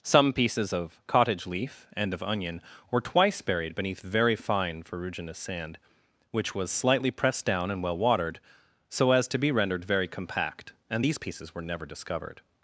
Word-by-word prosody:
Some 140 -2 +7
pieces 115 -5 +1
of 85 -2 -4
cottage 115 -7 +4
leaf 95 +10 -6
and 105 -2 -1
of 90 - -5
onion 90 -5 -3 0.3
were 125 0 +2
twice 195 +7 +4
buried 85 -4 -1
beneath 95 -1 -4
very 110 +4 +3
fine 95 -7 -1
ferruginous 85 0 -8
sand, 80 -4 -7 0.5
which - - -2
was 95 -3 -2
slightly 130 0 +4
pressed 130 0 +1
down 90 -4 +1
and 95 -3 -3
well 85 -1 -1
watered, 110 -7 +2 0.5
so 130 -1 +4
as 130 -1 +5
to 130 - 0
be 145 +3 +2
rendered 95 -7 +1
very 95 -2 +2
compact, - - -5 0.2
and 110 +3 0
these 150 +2 +2
pieces 85 -3 -10
were 85 - -7
never 85 -1 -6
discovered. 80 0 -8
95 Hz, 175 wpm, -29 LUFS, 85-125 Hz, 0.5 s, Some